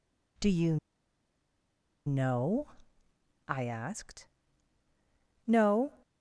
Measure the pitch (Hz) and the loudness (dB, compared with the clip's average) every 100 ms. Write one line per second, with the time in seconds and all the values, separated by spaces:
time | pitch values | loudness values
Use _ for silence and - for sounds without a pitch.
0 | _ _ _ _ 208 175 165 156 _ _ | _ _ _ _ 0 2 0 0 _ _
1 | _ _ _ _ _ _ _ _ _ _ | _ _ _ _ _ _ _ _ _ _
2 | 143 139 131 123 135 233 294 - - _ | -4 -2 0 0 0 -2 -6 -16 -20 _
3 | _ _ _ _ - 135 120 117 123 214 | _ _ _ _ -4 -2 -2 -6 -8 -10
4 | - - - _ _ _ _ _ _ _ | -14 -20 -20 _ _ _ _ _ _ _
5 | _ _ _ _ - 226 208 208 285 - | _ _ _ _ 0 4 4 2 0 -8
6 | _ _ | _ _